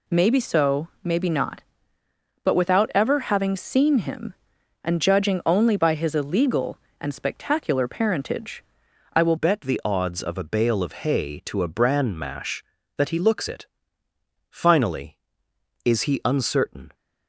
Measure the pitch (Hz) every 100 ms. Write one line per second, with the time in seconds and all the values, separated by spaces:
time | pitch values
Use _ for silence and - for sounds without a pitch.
0 | _ 170 190 262 - 160 143 139 165 _
1 | 170 170 175 156 127 - _ _ _ _
2 | _ _ _ _ - - 175 185 214 -
3 | 226 285 - 202 196 190 - 254 302 277
4 | 139 - - - _ _ _ _ - 170
5 | 190 196 196 185 - 190 233 202 165 156
6 | 160 151 143 185 277 156 - - _ _
7 | 151 - 139 - - 311 - 135 123 -
8 | 220 165 - - - - _ _ _ _
9 | _ - 165 160 165 208 135 127 104 98
10 | 92 87 - 87 80 110 117 107 90 -
11 | 151 123 73 73 - 101 87 85 123 143
12 | 123 82 - 69 - - _ _ _ -
13 | 143 165 196 214 - - - _ _ _
14 | _ _ _ _ _ - 170 160 107 73
15 | 73 _ _ _ _ _ _ _ 120 117
16 | - 139 120 135 - 143 - - 69 _
17 | _ _